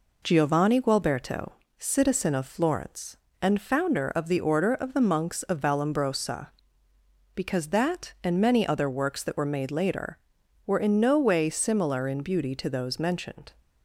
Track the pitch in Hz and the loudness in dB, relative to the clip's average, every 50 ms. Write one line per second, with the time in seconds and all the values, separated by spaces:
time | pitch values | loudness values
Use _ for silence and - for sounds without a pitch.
0 | _ _ _ _ _ - 180 160 156 143 156 165 185 208 240 262 247 226 214 214 | _ _ _ _ _ 2 4 4 4 4 4 4 4 4 4 2 2 2 2 2
1 | - 160 139 123 - - - - - - - _ _ _ _ _ - - - 277 | 2 0 -2 -2 -4 -6 -8 -8 -8 -10 -14 _ _ _ _ _ -8 -2 0 2
2 | 277 277 254 - - 165 143 131 131 - - - 170 160 143 98 - - _ - | 2 2 2 0 0 0 0 0 -4 -6 -4 -2 0 0 0 -2 -6 -10 _ -16
3 | - - - _ _ _ _ _ - 190 202 202 - - 262 294 370 370 269 151 | -16 -16 -18 _ _ _ _ _ 0 2 2 0 0 -2 0 0 2 2 0 0
4 | 135 - - 165 160 165 180 165 - 156 156 151 170 220 254 - - 262 - 285 | 0 -2 -2 -4 -2 0 -2 0 2 2 2 2 2 0 0 -2 -4 -4 0 2
5 | 247 196 165 156 160 175 - - - - 185 143 - 147 143 143 147 151 147 151 | 2 4 2 0 0 -2 -6 -8 -4 -4 -4 -2 0 0 0 0 -2 -2 -2 0
6 | 143 139 135 - - - 120 - 135 - _ _ _ _ _ _ _ _ _ _ | -2 -2 -2 -4 -6 -6 -8 -8 -10 -16 _ _ _ _ _ _ _ _ _ _
7 | _ _ _ _ _ _ _ - 185 - 196 180 151 156 196 208 247 311 359 - | _ _ _ _ _ _ _ -8 -6 -2 -2 -4 -2 0 0 0 0 0 -2 -6
8 | - - - _ - 180 175 185 208 240 247 233 202 - 151 - 147 139 127 139 | -10 -18 -18 _ -2 0 2 2 2 4 4 2 2 0 0 0 0 -2 -2 -2
9 | 139 143 - - - - - - 147 143 147 139 135 127 143 156 190 190 - - | -2 -2 -4 -6 -8 -6 -4 -4 -2 -2 -2 -4 -4 -4 -2 -2 -2 -2 -2 -4
10 | - - - _ _ _ _ _ _ _ _ _ _ - 196 - 196 214 208 208 | -8 -10 -12 _ _ _ _ _ _ _ _ _ _ 0 0 2 4 4 4 4
11 | 226 254 285 302 285 226 180 165 156 160 - - - - 220 214 180 147 139 127 | 4 4 4 4 4 4 4 4 2 0 0 -2 0 0 2 2 2 0 0 0
12 | 131 135 135 139 139 185 190 175 139 131 135 - - 147 127 127 123 127 127 - | -2 -2 -2 -4 -2 -2 -2 0 0 -2 -6 -4 -4 -4 -2 -2 -4 -4 -4 -2
13 | 156 175 180 165 - - - - 143 - _ _ _ _ _ _ | 0 0 -2 -2 -6 -12 -14 -16 -20 -20 _ _ _ _ _ _